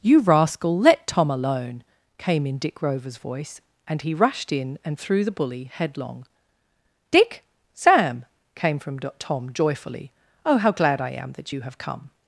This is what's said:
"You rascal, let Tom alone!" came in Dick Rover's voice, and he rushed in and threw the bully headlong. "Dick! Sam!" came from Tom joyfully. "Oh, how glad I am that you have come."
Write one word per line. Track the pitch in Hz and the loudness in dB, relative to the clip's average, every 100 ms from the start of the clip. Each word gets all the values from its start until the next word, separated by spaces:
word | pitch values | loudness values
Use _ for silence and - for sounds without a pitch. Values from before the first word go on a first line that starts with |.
"You | 208 302 | 6 6
rascal, | 196 156 156 - 170 170 | 8 6 4 0 -2 4
let | 277 - | 4 4
Tom | - - 151 | 0 0 0
alone!" | 131 131 131 123 123 _ _ _ - | 0 -2 -4 -6 -12 _ _ _ -8
came | - 160 139 | -2 0 -2
in | 135 | -4
Dick | 151 - | -6 -4
Rover's | 151 135 131 120 | -4 -4 -8 -12
voice, | 123 131 147 - _ _ - | -10 -10 -12 -18 _ _ -8
and | 156 | -6
he | 156 | -6
rushed | 160 240 - - | 2 0 0 -6
in | 143 131 143 | -4 -4 -8
and | 160 151 | -8 -8
threw | - 196 | -2 0
the | 208 | 0
bully | 190 135 123 | -4 -6 -6
headlong. | 131 - 165 139 123 123 127 _ _ _ _ _ _ _ _ | -14 -6 -6 -6 -10 -12 -18 _ _ _ _ _ _ _ _
"Dick! | 349 466 - _ _ _ | 4 4 -2 _ _ _
Sam!" | - 339 294 160 123 - _ _ | 0 4 4 2 -4 -14 _ _
came | - 170 147 | -4 -2 -2
from | - 139 | -6 -8
Tom | 135 _ - 139 127 | -10 _ -6 -4 -4
joyfully. | 123 156 143 - 120 - _ _ _ | -2 0 -2 -10 -12 -14 _ _ _
"Oh, | 311 262 | 0 2
how | 202 | 2
glad | 180 156 139 | 2 2 2
I | 127 | -4
am | 127 131 | -8 -12
that | 135 - | -14 -10
you | 139 | -10
have | 127 - | -10 -12
come." | - - - _ | -10 -10 -14 _